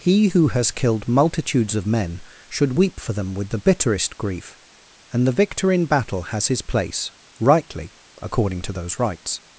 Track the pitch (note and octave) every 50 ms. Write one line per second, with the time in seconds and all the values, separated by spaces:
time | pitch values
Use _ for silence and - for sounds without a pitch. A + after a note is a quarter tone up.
0 | - F3 F#3+ G#3 G#3+ F#3+ - F3+ D#3+ C3+ - B2 A#2+ - - - - A#2+ A2+ A2
1 | - A#2+ A#2+ C3+ D3+ E3 - - - - - B2+ A2 G2+ G#2+ G#2+ F2 G#2 A#2 A2+
2 | G2 E2+ F2 F#2 - - - - - - - - C#3+ C3+ B2+ D3 G3 F#3 - -
3 | - - G#2+ G#2 G2 F#2 F#2+ G2 G2+ G2 - A2 - F#3+ F#3 - - B2 G#2 F#2
4 | - - - - - G2+ F#2 E2+ - - - - - _ _ _ _ _ _ _
5 | - _ - A#2+ B2 C3 B2 F#3+ G#3 - - - - F#3+ F#3 F3+ E3+ D3 D3+ C#3
6 | A#2 - G2+ F#2 F2 - - G#2+ - - C3 - - - - A2+ F#2 F2+ - -
7 | - - - - - - - - A2 B2+ D3+ E3 - - - D#2+ D#2 - - -
8 | _ - _ - - F#2 - B2 G#2+ G2 F#2 F2+ - - F#2 F2+ E2+ F2 - -
9 | B2 G#2+ F2 - - - - - - - -